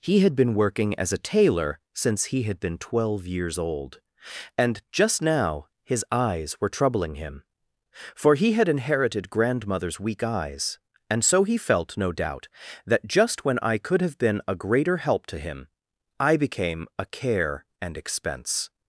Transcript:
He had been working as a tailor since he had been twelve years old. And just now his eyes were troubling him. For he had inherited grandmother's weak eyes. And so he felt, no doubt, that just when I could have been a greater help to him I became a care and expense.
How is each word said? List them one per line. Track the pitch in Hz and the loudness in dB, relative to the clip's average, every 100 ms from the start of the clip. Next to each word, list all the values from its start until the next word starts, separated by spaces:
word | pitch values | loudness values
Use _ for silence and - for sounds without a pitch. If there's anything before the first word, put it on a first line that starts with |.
He | - 202 | 4 4
had | 190 | 6
been | 135 120 | 4 4
working | 107 104 - 107 - | 4 2 2 -2 0
as | 92 | -2
a | 95 | -2
tailor | - 214 196 87 76 73 _ | 0 4 4 4 -2 -6 _
since | - 127 107 | -2 -2 0
he | - 131 | -2 -2
had | 110 95 | -2 -2
been | 90 82 | -4 -4
twelve | - 117 113 104 90 | -2 -2 0 -2 -4
years | 90 87 80 | -4 -2 -2
old. | 82 76 67 - _ _ - - - - | -4 -4 -8 -14 _ _ -18 -16 -8 0
And | 120 110 _ | 0 0 _
just | - 220 - | 0 2 2
now | 160 156 90 76 - _ | 2 2 0 -2 -10 _
his | _ 123 - | _ -4 0
eyes | 120 120 85 76 - | 0 0 -2 -6 -2
were | 104 - | -4 2
troubling | 139 113 82 73 | 0 2 -2 -6
him. | 76 71 _ _ _ _ _ - - - | -10 -12 _ _ _ _ _ -20 -20 0
For | 151 | 4
he | 147 226 | 4 4
had | 220 190 | 4 2
inherited | 143 127 143 123 107 92 | 2 0 0 0 -2 -4
grandmother's | 110 117 127 104 95 90 - | 0 2 0 -2 -2 -4 -4
weak | 104 107 | -6 -4
eyes. | 117 107 76 71 - - _ _ _ | -2 -2 -6 -6 -8 -8 _ _ _
And | 113 | 0
so | - 180 | 4 4
he | 202 233 | 4 0
felt, | - 95 82 - | 0 0 0 -2
no | 92 | -2
doubt, | 85 78 69 - - - - - | -2 -4 -6 -14 -20 -20 -16 0
that | 113 110 | 0 2
just | 170 233 - | 2 2 0
when | 143 123 | -2 0
I | 113 110 | 0 -2
could | - 180 | 0 0
have | 180 139 | 0 0
been | 117 104 - | 0 2 -2
a | 92 | -4
greater | 95 123 165 180 | 0 2 2 -2
help | 156 104 - | 0 -2 -2
to | 80 | -10
him | 80 69 65 _ _ _ _ _ | -8 -10 -16 _ _ _ _ _
I | 139 160 | 2 2
became | 143 - 87 82 - - | 0 -2 -4 -4 -8 -8
a | 95 | -10
care | - 131 101 78 71 _ _ | -6 -2 0 0 -4 _ _
and | 90 78 | -10 -8
expense. | - - 82 65 - - - _ | -8 -6 -6 -6 -6 -6 -6 _